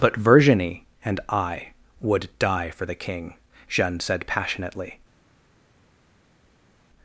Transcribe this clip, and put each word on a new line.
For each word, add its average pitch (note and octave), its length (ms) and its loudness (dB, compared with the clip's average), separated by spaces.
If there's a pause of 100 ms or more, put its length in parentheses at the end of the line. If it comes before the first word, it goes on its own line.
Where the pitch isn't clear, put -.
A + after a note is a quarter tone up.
"But A2+ 160 2
Virginie A2+ 680 6 (180)
and G2+ 140 -2 (100)
I F2+ 440 -6 (260)
would G2 300 -2 (100)
die F2+ 320 -2
for F2 160 -8
the F2 80 -8
king!" E2+ 400 -12 (320)
Jeanne F2+ 320 -2
said F2+ 260 -4
passionately. F#2 760 -8 (2000)